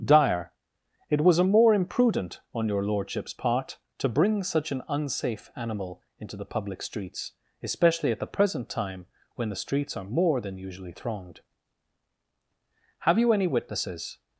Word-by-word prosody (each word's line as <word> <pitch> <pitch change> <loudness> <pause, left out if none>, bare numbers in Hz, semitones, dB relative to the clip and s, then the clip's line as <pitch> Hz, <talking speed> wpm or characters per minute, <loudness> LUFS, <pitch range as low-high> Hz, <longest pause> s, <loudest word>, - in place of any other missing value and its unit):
Dyer: 130 - +5 0.6
It 150 0 +3
was 175 0 +7
a 180 - +6
more 215 +4 +7
imprudent 200 - +1 0.2
on 110 -1 0
your 100 -1 0
lordship's 100 -1 -3
part 125 +3 -2 0.2
to - - +1
bring 195 - +2
such 160 -5 -1
an 130 -2 -2
unsafe 145 -7 -3
animal 100 -7 -5 0.2
into - - -9
the - - -7
public 100 -3 -5
streets, 95 -4 -6 0.3
especially 165 -1 +3
at - - -3
the - - -4
present 200 - 0
time, 95 -4 -5 0.3
when 120 -3 -3
the 100 - -5
streets 140 +8 -2
are - - -6
more 145 - +2
than 100 -4 -7
usually 95 -1 -10
thronged 90 -2 -8 1.6
Have 170 +6 +4
you 235 0 +5
any 195 -4 +3
witnesses? 100 - -3
120 Hz, 155 wpm, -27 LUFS, -, 1.6 s, was